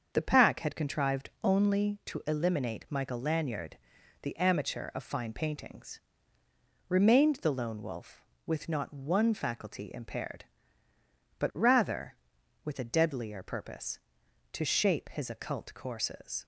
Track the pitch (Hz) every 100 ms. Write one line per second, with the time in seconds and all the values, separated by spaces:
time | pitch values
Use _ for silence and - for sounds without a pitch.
0 | _ - - 262 196 - 151 - 143 -
1 | 139 139 - _ - 196 202 202 208 202
2 | - - - 151 175 165 123 113 - 143
3 | 135 123 135 160 147 104 80 - _ _
4 | - _ 143 - 185 175 - 120 117 -
5 | - 131 117 - 156 151 - - - -
6 | _ _ _ _ _ _ _ _ _ 185
7 | 208 247 302 285 160 127 117 107 107 87
8 | - - _ _ - 160 - 156 - 143
9 | 135 190 226 214 131 117 104 - 107 -
10 | 113 123 95 - - _ _ _ _ _
11 | _ _ _ _ - - 233 262 147 80
12 | 67 - _ _ _ _ - 139 120 160
13 | 165 139 110 104 - 113 - - - -
14 | _ _ _ _ _ - 151 - 202 160
15 | - - 131 113 - 127 - - 131 113
16 | - - - -